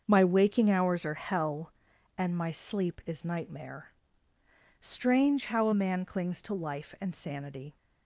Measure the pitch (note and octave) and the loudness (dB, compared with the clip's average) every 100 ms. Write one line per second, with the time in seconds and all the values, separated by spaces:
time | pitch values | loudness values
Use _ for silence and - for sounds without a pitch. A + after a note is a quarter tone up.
0 | - G3+ F#3 F#3+ G3+ - G#3+ F#3+ F#3 F3 | 6 6 8 6 4 4 4 4 2 0
1 | D3+ D3+ - F#3 D#3 D3 D#3+ _ _ _ | -4 -6 -4 -2 -2 -4 -10 _ _ _
2 | _ - F3+ F3 E3 D#3 - G#3 F3+ - | _ -4 -2 -2 -4 -6 -6 -2 -2 -4
3 | - D#3 E3 F3 - D3 C3 C3+ - _ | -10 -8 -4 -6 -6 -12 -12 -14 -16 _
4 | _ _ _ _ _ _ _ _ - - | _ _ _ _ _ _ _ _ -12 -2
5 | B3 B3+ C#4+ C#4+ - A3+ A3 G#3 F#3+ F#3 | 2 4 4 2 0 0 2 2 2 -2
6 | F3+ G3 F3 E3+ - G3 D#3+ C#3+ - - | -2 -4 -4 -4 -6 -6 -4 -8 -10 -8
7 | F#3+ - E3 C#3+ C#3+ C#3 C#3+ _ _ _ | -6 -6 -6 -8 -8 -12 -14 _ _ _